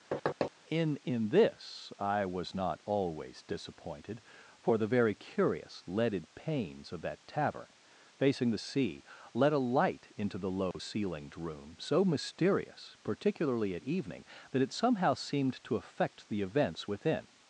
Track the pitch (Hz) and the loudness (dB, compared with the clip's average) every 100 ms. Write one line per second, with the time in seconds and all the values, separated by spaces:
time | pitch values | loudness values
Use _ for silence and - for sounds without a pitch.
0 | - - - - - - - 160 160 139 | -6 -2 -2 -2 -4 -4 -4 0 0 0
1 | - 120 107 165 226 - - - - - | 0 0 4 6 6 2 -16 -14 -16 -4
2 | 101 104 95 90 85 95 90 76 - 104 | 0 2 0 -2 -4 -2 -2 -2 -2 0
3 | 90 78 65 64 - - - - 85 76 | 0 -4 -10 -14 -8 -8 -8 -14 -12 -12
4 | 87 113 - - - - - 110 107 123 | -10 -12 -14 -20 -20 -4 2 4 4 4
5 | 117 101 - - 170 80 - - - 95 | 4 2 -6 0 2 0 -6 -16 -4 0
6 | 117 98 78 - - 151 87 69 - 87 | 2 0 -6 -10 -4 -2 -4 -8 -12 -8
7 | 82 76 - - 139 117 - - - - | -8 -8 -6 -2 0 -2 -16 -20 -20 -20
8 | - - 135 135 120 104 - 139 117 69 | -20 2 2 4 2 0 -2 0 0 -4
9 | - - - 113 143 151 123 123 180 71 | -16 -20 -8 2 4 4 2 2 2 -2
10 | - - 101 101 92 95 95 87 - 113 | -12 -4 -4 -2 -2 0 -2 -2 -6 -4
11 | 98 78 71 82 82 73 73 87 - 147 | -2 -4 -10 -8 -8 -8 -14 -14 0 2
12 | 190 147 - - 175 156 - - - - | 4 2 -2 0 2 2 -2 -14 -20 -10
13 | - 104 208 - 156 120 104 85 123 180 | -6 0 0 0 0 2 0 -2 -2 -4
14 | 110 65 - - - 131 131 - 240 214 | -4 -10 -14 -20 -4 0 0 2 2 4
15 | 175 127 - 143 135 - - 107 - - | 2 2 0 0 0 -2 -4 -4 -4 -2
16 | 170 - - 104 95 123 117 82 - 101 | -2 -2 -6 -2 0 2 2 -2 -6 -2
17 | 160 151 - _ | 0 0 -4 _